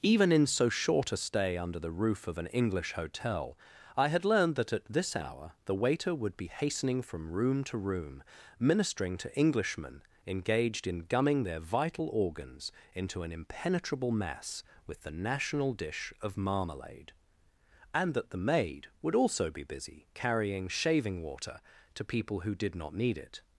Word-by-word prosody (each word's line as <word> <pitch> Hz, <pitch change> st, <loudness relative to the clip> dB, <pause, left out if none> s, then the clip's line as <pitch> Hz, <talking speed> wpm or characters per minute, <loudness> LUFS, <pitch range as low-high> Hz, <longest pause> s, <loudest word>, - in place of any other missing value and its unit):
Even 200 Hz, -3 st, +8 dB
in 150 Hz, -2 st, +8 dB
so 120 Hz, -, +5 dB
short 115 Hz, -, +3 dB
a -, -, 0 dB
stay 95 Hz, -3 st, 0 dB
under 85 Hz, 0 st, -5 dB
the 85 Hz, -1 st, -5 dB
roof 105 Hz, +4 st, 0 dB
of 85 Hz, 0 st, -5 dB
an 85 Hz, -, -4 dB
English 110 Hz, -6 st, +1 dB
hotel -, -, -4 dB, 0.4 s
I 135 Hz, -, +5 dB
had 175 Hz, +5 st, +1 dB
learned 190 Hz, -7 st, +6 dB
that 120 Hz, -4 st, 0 dB
at -, -, -1 dB
this -, -, +1 dB
hour -, -, -7 dB
the 95 Hz, -, 0 dB
waiter 145 Hz, -, +2 dB
would 105 Hz, -, -3 dB
be 90 Hz, -, -8 dB
hastening 135 Hz, -2 st, 0 dB
from 80 Hz, -9 st, -9 dB
room 130 Hz, +9 st, +2 dB
to 120 Hz, -, -4 dB
room, 85 Hz, -10 st, -4 dB, 0.4 s
ministering 130 Hz, -, +3 dB
to -, -, -6 dB
Englishmen 80 Hz, -, +2 dB, 0.2 s
engaged 110 Hz, +4 st, +1 dB
in 85 Hz, -2 st, -4 dB
gumming 135 Hz, +1 st, +4 dB
their 80 Hz, -5 st, -4 dB
vital 155 Hz, -, -1 dB
organs 80 Hz, -11 st, -2 dB, 0.2 s
into 90 Hz, -1 st, -5 dB
an 85 Hz, -, -7 dB
impenetrable 130 Hz, -, -2 dB
mass 95 Hz, -, -3 dB, 0.2 s
with -, -, -11 dB
the 75 Hz, -, -9 dB
national 130 Hz, -, 0 dB
dish 75 Hz, -7 st, -6 dB
of 105 Hz, -2 st, -5 dB
marmalade; 95 Hz, -8 st, -4 dB, 0.8 s
and -, -, +2 dB
that -, -, -2 dB
the -, -, -7 dB
maid 70 Hz, -, +1 dB
would -, -, +1 dB
also -, -, +4 dB
be -, -, -10 dB
busy -, -, -11 dB
carrying 100 Hz, -6 st, 0 dB
shaving 120 Hz, -, +2 dB
water 80 Hz, -, -8 dB, 0.3 s
to -, -, -7 dB
people 105 Hz, -4 st, -2 dB
who 105 Hz, +2 st, -3 dB
did 100 Hz, 0 st, -2 dB
not 75 Hz, -2 st, -8 dB
need 120 Hz, +1 st, +1 dB
it. -, -, -13 dB
105 Hz, 170 wpm, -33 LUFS, 85-135 Hz, 0.8 s, Even